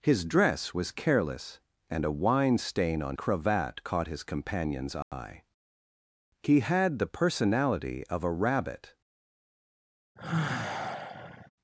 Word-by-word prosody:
His 130 Hz, -, +3 dB
dress 80 Hz, -, +3 dB
was 90 Hz, 0 st, -3 dB
careless, -, -, 0 dB, 0.3 s
and 80 Hz, -2 st, -3 dB
a 75 Hz, -, +1 dB
wine 125 Hz, -, +3 dB
stain 80 Hz, -6 st, -1 dB
on 70 Hz, -1 st, -5 dB
cravat 95 Hz, +7 st, -1 dB
caught 85 Hz, -2 st, -2 dB
his 75 Hz, -3 st, -8 dB
companion's 75 Hz, -3 st, -4 dB
eye. -, -, -10 dB, 1.0 s
He 145 Hz, -1 st, +6 dB
had 185 Hz, +4 st, +2 dB
the -, -, +1 dB
personality 115 Hz, -, +1 dB
of 90 Hz, -1 st, -4 dB
a 90 Hz, -, +1 dB
rabbit. 115 Hz, +10 st, -2 dB
90 Hz, 110 wpm, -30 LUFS, -, 1.0 s, He